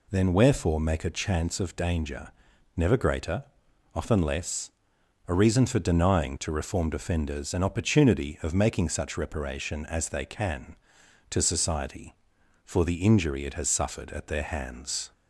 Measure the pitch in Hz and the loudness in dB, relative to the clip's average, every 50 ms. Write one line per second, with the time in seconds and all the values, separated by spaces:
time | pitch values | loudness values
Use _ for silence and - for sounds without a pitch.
0 | _ - 95 95 95 92 87 95 117 143 139 - - 90 78 78 80 78 80 80 | _ -2 0 2 2 4 6 6 6 6 6 4 0 0 0 2 0 0 0 0
1 | - 90 - - - - 95 82 82 85 - - 98 85 - - 87 87 87 82 | -2 -6 -6 -4 -2 -2 0 0 0 -2 -2 -4 -6 -6 -4 -4 -2 -2 0 -2
2 | 78 71 69 64 - - _ _ _ _ _ _ _ _ _ 92 82 87 123 - | -2 -4 -8 -12 -14 -16 _ _ _ _ _ _ _ _ _ 0 2 2 2 4
3 | - 80 69 65 - - 82 123 - _ _ _ _ _ _ _ _ _ _ 82 | 2 0 0 0 -4 -4 -6 -6 -6 _ _ _ _ _ _ _ _ _ _ -8
4 | - - 120 98 82 73 71 85 92 - - - - - _ _ _ _ _ _ | 0 2 2 2 2 2 0 -4 -4 -6 -8 -8 -8 -12 _ _ _ _ _ _
5 | _ _ _ _ _ - 87 90 104 113 110 131 123 - - 107 85 92 85 85 | _ _ _ _ _ -2 2 4 4 6 6 4 2 4 2 -2 2 4 4 4
6 | 85 92 98 85 71 65 67 - - - 78 76 73 - - 92 82 78 76 73 | 6 6 4 4 2 -2 -6 -8 -6 -4 -4 -4 -4 -2 -2 -2 -2 -2 -2 -4
7 | - - 90 80 76 69 71 71 71 - - 85 92 95 - 110 - - - 151 | -4 -2 -2 -2 -2 -2 -6 -8 -6 -6 -2 -2 -2 0 -2 -4 -4 2 4 6
8 | 151 123 95 76 71 71 78 - - 80 80 95 104 113 - - 90 78 - - | 6 6 6 4 0 -6 -6 -6 -6 -2 2 2 2 2 2 0 -2 0 -2 -4
9 | 73 - - 90 76 - - 80 73 69 67 69 - - 82 76 73 - 85 82 | -6 -6 -4 -6 -6 -6 -6 -6 -6 -6 -6 -8 -8 -8 -6 -8 -6 -4 -4 -4
10 | - - - 76 69 - - - 107 92 73 65 62 - - _ _ _ _ _ | -4 -4 -6 -6 -6 -8 -6 -4 -4 -4 -4 -6 -10 -16 -20 _ _ _ _ _
11 | _ _ _ _ _ _ - 92 82 - 87 80 - - 80 73 69 67 - - | _ _ _ _ _ _ -2 0 0 0 0 0 -2 -2 -2 -2 -4 -6 -10 -14
12 | - - _ _ _ _ _ _ _ _ _ _ _ - - 98 85 85 85 80 | -18 -18 _ _ _ _ _ _ _ _ _ _ _ -2 0 2 2 2 0 2
13 | 92 107 113 101 82 78 69 67 69 71 - 76 73 - - - 73 69 - - | 4 6 6 6 4 0 -4 -4 -6 -6 -6 -4 -2 -2 0 0 -2 -4 -4 -12
14 | 65 65 - 76 - - 78 76 71 - - 73 65 64 62 64 - - - - | -12 -10 -10 -10 -6 -4 -4 -4 -4 -4 -6 -6 -6 -8 -10 -12 -10 -8 -8 -8
15 | - - _ _ _ | -8 -10 _ _ _